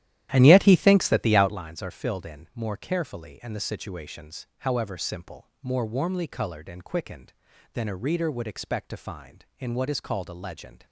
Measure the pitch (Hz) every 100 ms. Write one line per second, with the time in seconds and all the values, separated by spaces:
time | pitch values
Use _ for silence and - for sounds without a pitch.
0 | _ _ - 135 131 190 - 190 - 196
1 | - - 117 104 98 98 80 82 92 -
2 | 123 98 85 76 78 117 113 104 - 185
3 | 156 90 78 71 120 107 - 104 - 90
4 | 76 - 78 - - _ 135 123 104 90
5 | - 87 - - _ _ 127 127 113 117
6 | 175 185 170 - 98 78 80 90 - 175
7 | - 73 64 _ _ _ _ 127 107 95
8 | 127 165 165 120 113 - - 113 _ -
9 | - 78 65 92 _ _ 123 120 131 143
10 | - 107 85 87 95 82 64 58 -